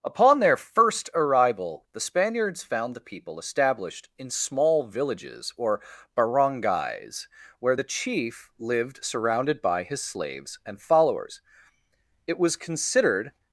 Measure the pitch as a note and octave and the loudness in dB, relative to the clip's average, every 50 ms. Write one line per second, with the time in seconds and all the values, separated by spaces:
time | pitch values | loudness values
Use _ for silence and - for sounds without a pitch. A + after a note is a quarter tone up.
0 | - - - - A3+ C4 D4 C#4+ G#3+ F3 C3 - - - _ G#3+ A#3 A3 - - | -6 -8 2 6 6 8 8 6 6 4 4 2 -2 -4 _ 4 4 4 2 -2
1 | - - - E3+ D#3 C#3+ C3+ B2+ B2 B2 A2+ F#2+ F2+ E2+ D#2 - _ _ _ A2 | -8 -4 -2 0 2 4 6 6 6 4 2 -2 -6 -8 -8 -10 _ _ _ -10
2 | - - _ F3 F#3+ A3 A3+ A#3+ A3 G3+ F3 - - _ C3 A2+ A2+ B2 A#2+ A#2 | -10 -4 _ 0 0 0 0 -2 -4 -4 -4 -10 -8 _ -4 -4 -4 -4 -8 -12
3 | _ - G2+ E2+ _ E2+ D#2 E2 - - - D3 C#3 C3 C3 G#2+ F#2+ E2 - - | _ -14 -16 -14 _ -12 -12 -12 -12 -6 0 2 4 4 2 0 -4 -8 -10 -12
4 | - _ _ - C3 B2+ - - - - C#3 C3+ D3 D#3+ D#3+ D#3 C3 G#2+ - A#2 | -20 _ _ -16 -12 -8 -6 -6 -6 -4 0 2 4 4 4 2 0 -2 -4 -4
5 | C#3+ C#3 A2+ F2 - C2 A1+ A#1+ - - - - A#2+ A2 G#2+ G#2 - - - - | -2 -2 -4 -6 -8 -16 -14 -14 -14 -14 -8 -4 0 0 0 -2 -4 -18 -20 -20
6 | - _ _ - A#2 A2+ B2 C#3 C#3 C#3 C#3 B2 G#2+ G#2 F#2 E2 C#2+ B1 A1+ G1+ | -20 _ _ 0 0 2 4 4 4 2 2 0 0 0 0 0 -2 -4 -8 -10
7 | G1+ A1+ - - - _ _ - - - _ _ A#2+ B2 C3 C3 C3 - - - | -12 -14 -14 -14 -16 _ _ -20 -20 -20 _ _ 0 0 0 0 -2 -6 -6 -6
8 | - B3+ B3 E3+ A#2+ A2+ - - - _ _ _ A2+ A2+ A#2+ A#2 A#2+ C3 C3+ - | -4 -4 -2 -2 -4 -4 -8 -12 -20 _ _ _ -4 -2 0 0 0 -4 -6 -10
9 | - - - A#2+ A2 A2+ A2+ A#2+ C3 C#3+ D3+ - - F#2 F2 F2+ F2+ - C#3+ - | -10 -6 -4 0 0 0 0 2 0 0 -2 0 0 0 0 0 -2 -6 -8 -8
10 | - - - G2 D#2+ C#2+ C2+ C2+ C#2 - - - _ - G2+ G2 - - E3 D#3+ | -8 -10 -6 -6 -6 -6 -8 -12 -14 -16 -20 -16 _ -16 -16 -16 0 4 4 6
11 | E3 C#3+ G#2 C2 - - - - _ _ _ - _ _ _ _ _ _ _ _ | 6 4 2 -2 -8 -10 -16 -20 _ _ _ -20 _ _ _ _ _ _ _ _
12 | _ _ _ _ _ - E3+ E3+ F3+ E3+ - - - - E3 D3 - - - B3 | _ _ _ _ _ -6 -2 0 0 0 0 -4 -6 -8 -6 -6 -4 0 2 2
13 | A#3+ D3+ G2+ F#2+ A2+ C#3 _ _ _ _ | 2 2 0 0 -4 -8 _ _ _ _